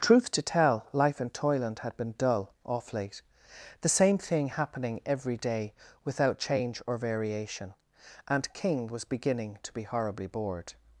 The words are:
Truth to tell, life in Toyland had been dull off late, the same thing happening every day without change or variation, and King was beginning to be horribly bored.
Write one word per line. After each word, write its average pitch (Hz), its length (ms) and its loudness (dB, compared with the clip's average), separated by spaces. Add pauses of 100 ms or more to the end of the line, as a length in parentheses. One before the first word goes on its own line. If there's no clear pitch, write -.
Truth 247 300 8
to - 100 0
tell, 143 520 4
life 143 280 2
in 120 80 -4
Toyland 127 500 0
had 117 160 -8
been 117 220 -6
dull 117 380 0 (100)
off 120 260 -6
late, 101 300 -6 (600)
the - 60 0
same 196 300 4
thing 156 300 -2
happening 123 580 -4
every 131 320 -2
day 113 360 -4 (300)
without 135 360 0
change 127 480 -2
or 120 100 -2
variation, 107 800 -4 (520)
and 139 240 -2
King 139 360 -2
was 117 180 -8
beginning 117 560 -2
to - 100 -14
be 113 120 -8
horribly 104 420 -4
bored. 92 480 -6 (260)